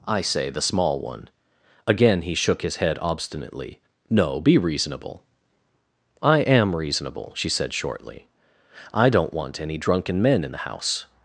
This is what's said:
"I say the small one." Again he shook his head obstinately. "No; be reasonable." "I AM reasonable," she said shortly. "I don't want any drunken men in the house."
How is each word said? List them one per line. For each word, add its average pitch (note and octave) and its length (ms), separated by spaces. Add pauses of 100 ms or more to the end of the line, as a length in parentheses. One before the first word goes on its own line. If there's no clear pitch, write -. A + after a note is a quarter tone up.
"I G#2+ 140
say C#2 280
the C2+ 120
small E2 380
one." A#1 300 (560)
Again G#2+ 360
he E2+ 120
shook - 280
his E2+ 160
head D#2+ 240
obstinately. D#2 800 (280)
"No; D#2 320
be D3 160
reasonable." D2+ 680 (1000)
"I D3+ 180
AM A2+ 340
reasonable," D2 640
she - 140
said - 240
shortly. A#1 540 (680)
"I A#2+ 160
don't F#2+ 240
want D2 260
any D#2+ 160
drunken F2+ 460
men A2+ 240
in C2 80
the C#2 180
house." - 380 (180)